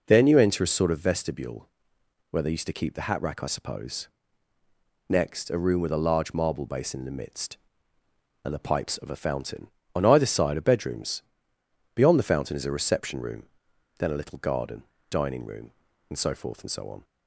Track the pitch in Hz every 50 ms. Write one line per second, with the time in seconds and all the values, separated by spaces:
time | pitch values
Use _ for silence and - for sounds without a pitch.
0 | _ - 107 113 131 143 156 143 117 101 - - 95 85 - - 95 82 82 76
1 | 85 92 90 - - - 69 73 65 60 58 53 - _ _ _ _ _ _ _
2 | _ _ _ _ _ _ - 82 76 78 82 80 - - 82 - 87 76 - -
3 | 80 - 104 80 80 78 76 - - 73 - - _ - 53 50 53 65 - -
4 | - _ _ _ _ _ _ _ _ _ _ _ _ _ _ _ _ _ _ _
5 | _ - 92 90 85 - - - - - - 85 87 92 90 90 85 78 78 76
6 | 80 82 82 80 80 - - 78 82 80 76 73 71 - 67 65 65 - - 67
7 | 65 67 67 65 57 - _ - - - - _ _ _ _ _ _ _ _ _
8 | _ _ _ _ _ _ _ _ _ 69 73 73 - - 73 71 - - - -
9 | - 73 69 - - 80 71 69 65 - - - - - _ _ _ _ _ 90
10 | 92 110 139 156 139 117 - - 82 71 73 78 78 139 127 107 - 65 58 55
11 | 53 - - - _ _ _ _ _ _ _ _ _ _ _ _ _ _ _ -
12 | 127 160 175 139 104 - 87 73 69 - 73 71 65 69 71 71 - - - -
13 | - - - 67 60 57 57 55 - _ _ _ _ _ _ _ _ _ _ _
14 | - 82 73 73 73 - - 67 - 76 65 64 58 55 58 55 - _ _ _
15 | _ _ - 80 73 69 65 64 58 53 52 53 57 57 _ _ _ _ _ _
16 | _ _ - - - - 65 - - - 57 - - - - - 50 50 50 50
17 | - _ _ _ _